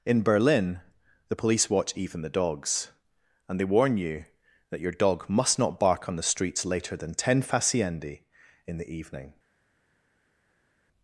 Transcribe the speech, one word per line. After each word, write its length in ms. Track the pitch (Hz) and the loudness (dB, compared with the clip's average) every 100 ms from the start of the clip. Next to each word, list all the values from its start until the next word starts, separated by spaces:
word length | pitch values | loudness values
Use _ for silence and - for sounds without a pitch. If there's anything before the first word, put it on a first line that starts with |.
In 200 | - 120 | 2 2
Berlin, 560 | 104 104 127 139 92 90 - _ _ _ _ | 4 4 4 4 0 -6 -14 _ _ _ _
the 60 | |
police 340 | 107 113 113 - | -2 2 2 4
watch 260 | 98 - | 2 0
even 280 | - 92 87 | -4 -6 -6
the 60 | 78 | -4
dogs, 640 | 95 87 71 71 - - _ _ _ _ _ - | 0 0 -2 -4 -4 -6 _ _ _ _ _ -8
and 120 | 95 | -4
they 60 | |
warn 320 | 95 104 135 107 | 2 4 4 2
you 280 | 85 78 - _ _ _ _ | -2 -6 -10 _ _ _ _
that 80 | 78 | -4
your 120 | 87 | -4
dog 380 | 82 98 87 - | 2 2 2 0
must 300 | 101 127 - | 0 2 0
not 200 | 113 87 | 0 2
bark 300 | 98 87 - | 2 2 -2
on 60 | |
the 80 | 85 | -4
streets 420 | - - 90 - | -4 -2 -2 -2
later 320 | 90 90 - 85 | -2 -4 -4 -8
than 160 | 76 | -6
ten 300 | 85 - 131 | -2 2 2
faciendi 800 | 131 123 - 123 95 82 76 71 _ _ - _ | 2 0 2 0 0 -2 -8 -12 _ _ -20 _
in 120 | - 85 | -10 -8
the 120 | 85 | -8
evening. 440 | 82 78 69 69 _ _ _ _ _ _ _ _ _ _ _ _ _ _ _ _ _ | -10 -10 -12 -14 _ _ _ _ _ _ _ _ _ _ _ _ _ _ _ _ _